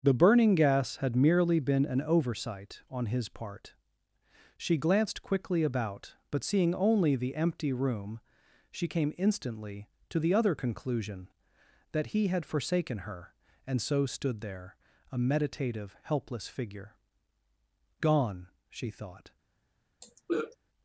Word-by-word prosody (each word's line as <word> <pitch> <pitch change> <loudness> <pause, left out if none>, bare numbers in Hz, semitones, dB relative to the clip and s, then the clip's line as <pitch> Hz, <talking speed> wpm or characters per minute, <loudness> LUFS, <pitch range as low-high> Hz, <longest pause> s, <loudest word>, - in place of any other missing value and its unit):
The 140 -2 +6
burning 210 - +8
gas 135 -6 +4
had 130 -3 -2
merely 170 +5 +5
been 140 -1 +2
an 130 -1 0
oversight 120 -10 -1
on 125 -2 -4
his 120 0 -2
part. 105 -3 -12 0.8
She 170 - +1
glanced 190 +8 +2
quickly 185 -3 -1
about, 125 -9 -3 0.2
but 145 -4 -2
seeing 180 -4 +2
only 190 -6 +4
the 125 +1 -3
empty 160 -2 -1
room, 115 -5 -3 0.5
she 170 - -3
came 155 -3 -1
instantly 110 - -2 0.2
to 165 - 0
the 165 +3 +2
other 210 -5 +4
conclusion, 110 -5 -4 0.6
that 155 -1 -1
he 215 -1 +1
had 180 -4 -1
forsaken 150 - -1
her, 90 -2 -11 0.3
and 130 -3 -1
so 140 +1 +1
stood 125 -3 -4
there, 95 -4 -10 0.4
a 125 - -5
meditative, 125 -6 -1
helpless 130 - -4
figure. 105 -4 -9 1.0
"Gone!" 120 - +2 0.2
she - - -7
thought. - - -14
135 Hz, 125 wpm, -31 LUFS, 115-165 Hz, 1.0 s, burning